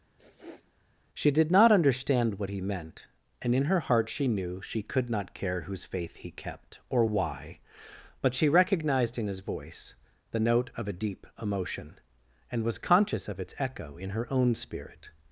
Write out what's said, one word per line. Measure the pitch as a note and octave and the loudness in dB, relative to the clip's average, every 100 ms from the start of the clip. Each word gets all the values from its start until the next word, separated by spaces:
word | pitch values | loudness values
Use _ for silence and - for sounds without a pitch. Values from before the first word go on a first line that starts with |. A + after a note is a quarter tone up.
| _ _ - _ E4 - _ _ _ _ _ | _ _ -20 _ -16 -16 _ _ _ _ _
She | - D3+ | -2 2
did | C#3 D#3 | 2 4
not | F#3 A3+ | 6 8
understand | G3+ D3 B2 - C3 A#2 G2+ | 6 4 2 0 2 2 0
what | - | -4
he | G2+ | -2
meant, | F#2+ F#2+ D#2+ - - _ _ _ | -2 -4 -6 -14 -20 _ _ _
and | A#2+ | 0
in | B2+ | 2
her | C#3+ F#3 | 2 0
heart | - A#2 A2 | 4 2 2
she | - C3+ | -2 0
knew | G#2 F2+ F#2 | 0 -2 -6
she | - A2+ | -4 -6
could | - C3+ B2 | -2 -2 0
not | A2 F#2+ | -2 -4
care | - F#2+ F2+ | -4 -2 -2
whose | D#2+ F#2+ | -4 -6
faith | - F#2 E2+ - | -4 -4 -4 -8
he | F2 | -12
kept, | - F2+ D#2 _ - _ | -8 -10 -10 _ -20 _
or | B2+ | 2
why, | A2+ G#2 E2 C#2+ D2+ E2 _ - - - - _ | 2 2 0 -4 -12 -16 _ -20 -20 -20 -20 _
but | C3 - | -2 2
she | D3 | 4
recognized | E3 F3+ E3+ D#3 C3+ A#2+ - | 4 4 0 2 2 0 -2
in | G#2 | -4
his | F#2+ | -4
voice | G2 F2 D2 - - - _ _ _ | -4 -6 -6 -12 -14 -18 _ _ _
the | A2+ | 0
note | A2 A#2+ C3 - | 4 4 2 -4
of | G2+ | -6
a | |
deep | F#2 G#2+ F#2+ - - | -2 -4 -6 -14 -6
emotion, | G#2+ G2 F2+ - D2+ F2 _ _ _ _ _ | -2 -2 -2 -6 -10 -16 _ _ _ _ _
and | A#2 | -2
was | A2 G#2+ | 0 -2
conscious | - F3+ G#3 G#2+ - | 4 4 4 0 -4
of | F#2 | -6
its | F2+ - | -8 -4
echo | B2+ - D2+ D2+ | -6 -4 -10 -8
in | F#2+ | -4
her | G#2 A#2+ | -4 0
own | C3 B2 | 2 2
spirit. | A#2 - D2 C#2+ - - _ _ | 2 -2 -8 -8 -16 -20 _ _